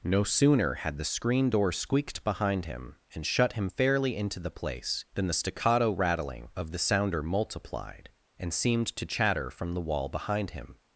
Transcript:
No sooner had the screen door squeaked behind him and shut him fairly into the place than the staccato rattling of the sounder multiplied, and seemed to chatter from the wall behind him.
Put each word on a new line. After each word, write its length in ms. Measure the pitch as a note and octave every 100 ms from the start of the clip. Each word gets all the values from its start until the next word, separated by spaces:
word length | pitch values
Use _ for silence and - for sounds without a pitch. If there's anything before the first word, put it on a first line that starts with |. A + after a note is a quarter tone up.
No 200 | F2 G2
sooner 580 | G2+ - C#3+ C#3 D#2+ -
had 160 | E2 D2
the 80 |
screen 460 | D#2 - A#2 B2+ C3
door 200 | G#2+ G2
squeaked 520 | F2 - C#3 C#3+ -
behind 420 | - G2 G2+ G2
him 320 | E2+ B1 B1 - _
and 140 | - D2+
shut 260 | - B2
him 160 | A2 G2
fairly 480 | - C3 C#3 C3+
into 240 | G2+ G2+ -
the 120 | E2
place 540 | - D#2 B1 - - -
than 120 | - F#2+
the 60 |
staccato 580 | E2 - - A#2 A#2+ A#2
rattling 580 | F#2 F2+ E2 C#2+ A#1+ A#1
of 160 | - D#2+
the 80 | E2+
sounder 440 | - G2+ G2+ E2
multiplied, 880 | D#2 G2 A2 - - A1+ G#1 G1+ - _ _ _
and 140 | F2+
seemed 360 | - B2 A#2 A#2
to 180 | - F2
chatter 420 | - G#2+ E2+ C2
from 240 | - F2
the 80 | F2
wall 280 | D#2+ D2 C2+
behind 420 | - - G#2 G2+
him. 260 | C#2+ - - _